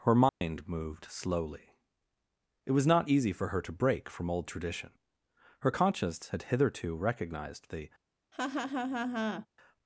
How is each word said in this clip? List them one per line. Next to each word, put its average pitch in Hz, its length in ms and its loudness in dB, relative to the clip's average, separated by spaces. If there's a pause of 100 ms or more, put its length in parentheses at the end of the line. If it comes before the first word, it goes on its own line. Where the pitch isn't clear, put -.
Her 113 120 8
mind 85 520 4
moved 80 440 -6
slowly. 85 640 -4 (880)
It 139 60 -2
was 135 160 4
not 165 220 4
easy 135 260 4
for 92 160 -2
her 95 120 0
to 82 120 -8
break 98 360 0
from 87 200 -4
old 87 180 -2
tradition. - 460 -8 (680)
Her 131 120 2
conscience 127 600 0
had - 200 -6
hitherto 123 460 2
recognized 82 760 -4
the 78 180 -8 (2000)